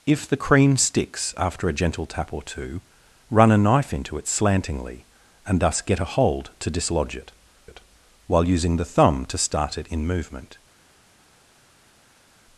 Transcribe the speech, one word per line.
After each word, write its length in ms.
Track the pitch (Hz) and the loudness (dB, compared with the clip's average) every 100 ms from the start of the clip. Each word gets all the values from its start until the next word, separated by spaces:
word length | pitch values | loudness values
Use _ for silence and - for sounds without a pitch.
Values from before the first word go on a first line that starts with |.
| - | 2
If 200 | 151 - | 0 0
the 100 | 143 | -4
cream 400 | - 139 139 135 | 4 6 6 4
sticks 540 | - 117 - - - - | 0 0 -4 -8 -10 -4
after 320 | 92 - 92 | -4 -2 -4
a 40 | |
gentle 340 | 76 85 76 80 | 0 -2 -2 -8
tap 260 | - 76 | -8 -8
or 80 | 73 | -10
two, 400 | - - 127 92 _ _ _ _ _ | -12 -12 -10 -12 _ _ _ _ _
run 220 | 107 113 | 6 6
a 60 | 107 | 6
knife 360 | 104 135 - | 4 2 0
into 240 | 78 67 76 | -6 -6 -8
it 120 | - | -6
slantingly, 760 | - 104 95 87 71 62 62 _ _ _ _ | -2 2 0 -2 -8 -8 -14 _ _ _ _
and 140 | - 92 | -2 0
thus 220 | 85 - | 0 -2
get 180 | - 90 | -2 -2
a 60 | |
hold 460 | 90 - 117 69 - _ | -2 2 2 0 -8 _
to 100 | - | -6
dislodge 460 | 82 - 82 71 64 | -4 -2 -2 -4 -8
it 160 | - _ _ _ | -16 _ _ _
it, 160 | - - _ _ _ _ | -20 -20 _ _ _ _
while 220 | - 87 87 | 0 2 4
using 300 | 90 87 85 | 2 2 0
the 140 | 85 | 0
thumb 360 | - 131 67 64 | 4 4 2 -6
to 100 | - | -6
start 400 | - 80 76 - | -4 -2 -4 -8
it 100 | 73 | -8
in 180 | 80 78 | -6 -2
movement. 520 | 90 78 67 - - _ _ _ _ _ _ _ _ _ _ _ _ _ _ _ _ _ _ _ | -4 -6 -14 -18 -20 _ _ _ _ _ _ _ _ _ _ _ _ _ _ _ _ _ _ _